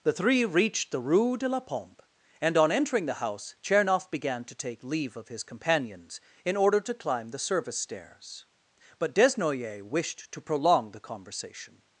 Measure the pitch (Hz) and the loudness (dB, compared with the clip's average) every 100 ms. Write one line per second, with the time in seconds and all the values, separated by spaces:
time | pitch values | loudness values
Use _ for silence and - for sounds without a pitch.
0 | 156 147 190 262 233 165 214 - - 135 | 0 2 2 4 4 4 2 0 -4 -4
1 | 123 175 240 247 262 254 254 127 92 - | 2 4 4 0 -2 -4 -4 -8 -8 -20
2 | _ _ _ _ 160 160 156 214 294 240 | _ _ _ _ 2 4 4 4 2 0
3 | 151 123 117 104 - - - 202 196 185 | -2 -4 -4 -6 -12 -16 2 4 4 0
4 | - 151 139 123 120 - 131 117 127 156 | 0 -4 -4 -4 -8 -10 -8 -8 -6 -4
5 | 135 117 107 113 - 117 165 160 120 92 | -4 -8 -12 -12 -12 -6 0 0 0 -10
6 | 82 - _ _ 180 202 196 208 202 233 | -16 -18 _ _ -4 4 4 4 0 -6
7 | 156 123 113 131 - 185 - - - 104 | -2 -2 -4 -8 -2 -2 -2 -8 -8 -10
8 | 82 - - - - _ _ _ - _ | -14 -20 -20 -20 -20 _ _ _ -20 _
9 | 156 180 254 - 165 135 113 104 101 151 | -2 4 4 4 -2 -2 -6 -10 -4 -2
10 | 160 - - 151 - 151 160 165 110 104 | -2 -10 -14 -16 -4 2 4 4 2 -14
11 | - 110 95 - 98 - - - _ _ | -10 -12 -10 -12 -12 -14 -18 -20 _ _